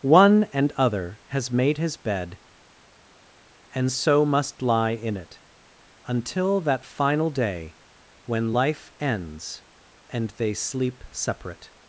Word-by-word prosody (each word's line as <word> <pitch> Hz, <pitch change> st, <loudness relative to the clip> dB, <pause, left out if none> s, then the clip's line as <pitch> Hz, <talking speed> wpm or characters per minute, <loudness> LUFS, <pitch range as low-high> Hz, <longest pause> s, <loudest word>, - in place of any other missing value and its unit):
One 200 Hz, +9 st, +8 dB
and 140 Hz, +1 st, +1 dB
other 105 Hz, -6 st, 0 dB
has 135 Hz, -3 st, -3 dB
made 130 Hz, +5 st, +3 dB
his 160 Hz, -1 st, -2 dB
bed, 95 Hz, -, -5 dB, 1.4 s
and 130 Hz, 0 st, +1 dB
so 145 Hz, +3 st, +4 dB
must 145 Hz, -1 st, 0 dB
lie 115 Hz, -2 st, +2 dB
in 110 Hz, -2 st, -4 dB
it, 90 Hz, -3 st, -15 dB, 0.7 s
until 185 Hz, +12 st, 0 dB
that 140 Hz, -6 st, 0 dB
final 150 Hz, +3 st, 0 dB
day 95 Hz, -, -3 dB, 0.5 s
when 115 Hz, 0 st, -1 dB
life 135 Hz, +5 st, 0 dB
ends, 90 Hz, -, -5 dB, 0.5 s
and 115 Hz, -3 st, -3 dB
they 110 Hz, 0 st, -2 dB
sleep 125 Hz, +4 st, -3 dB
separate. -, -, -6 dB
130 Hz, 120 wpm, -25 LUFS, 110-145 Hz, 1.4 s, One